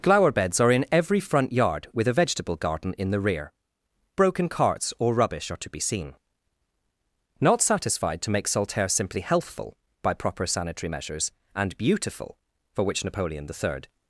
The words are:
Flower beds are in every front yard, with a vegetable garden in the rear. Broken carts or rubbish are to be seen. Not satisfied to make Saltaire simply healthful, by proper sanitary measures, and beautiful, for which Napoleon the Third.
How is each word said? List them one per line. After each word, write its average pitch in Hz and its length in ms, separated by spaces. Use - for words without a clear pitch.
Flower 190 300
beds 92 280
are 120 120
in 123 200
every 170 280
front 143 340
yard, 98 400
with 113 140
a 127 60
vegetable 92 420
garden 80 420
in 95 140
the 101 80
rear. 87 340
Broken 180 340
carts - 500
or 117 160
rubbish 107 360
are 85 80
to - 100
be 78 120
seen. 78 340
Not 214 220
satisfied 90 640
to - 80
make 104 180
Saltaire 101 400
simply 98 320
healthful, - 560
by 90 120
proper 92 320
sanitary 87 420
measures, 78 440
and 98 240
beautiful, - 600
for 104 100
which 92 200
Napoleon 80 440
the - 60
Third. 71 340